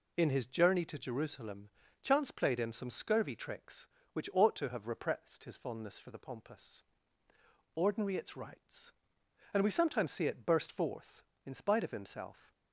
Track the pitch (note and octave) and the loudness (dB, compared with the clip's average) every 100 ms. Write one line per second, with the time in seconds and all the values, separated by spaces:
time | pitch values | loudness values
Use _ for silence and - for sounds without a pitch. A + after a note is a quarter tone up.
0 | _ - D#3+ C3+ A#2+ - F3 F#3 E3+ C#3+ | _ 0 2 2 -2 4 6 6 -2 -6
1 | - B2 D3+ - A2 G2+ G2+ _ _ _ | -4 -2 -4 -4 -8 -8 -12 _ _ _
2 | - C#4 C#4+ - D3+ A#2+ A#2 - B2 - | 4 4 4 0 2 2 0 -4 -8 -8
3 | - A3 E3 A#2 - G2+ - - - _ | 2 2 2 -4 -6 -8 -10 -18 -18 _
4 | _ - - F#3 G#3 - C3+ A#2+ G#2+ A#2 | _ -6 -2 4 4 4 -4 -4 -4 -2
5 | E3+ D3 - - C3+ - C3 A2+ G#2+ - | -2 -2 -6 -14 -14 -10 -8 -6 -8 -10
6 | - G#2+ - A2+ - A2 - - _ _ | -14 -14 -10 -12 -12 -18 -16 -18 _ _
7 | _ _ _ _ _ _ _ - F#3+ G3+ | _ _ _ _ _ _ _ 0 2 2
8 | G3+ F#3+ - C3+ A#2+ - _ - - _ | -2 -2 -6 -10 -12 -12 _ -20 -20 _
9 | _ _ _ _ - G3 G3+ - E4 - | _ _ _ _ -2 2 4 4 4 2
10 | E3 - D3+ B2+ A2+ D#3+ - - D3+ G#2 | 0 0 0 0 2 2 2 -2 -2 -2
11 | - - _ _ - C3 - A3 A#2+ A2 | -14 -20 _ _ -12 -4 2 2 2 -6
12 | G2 - G2 - - _ _ | -8 -10 -10 -12 -20 _ _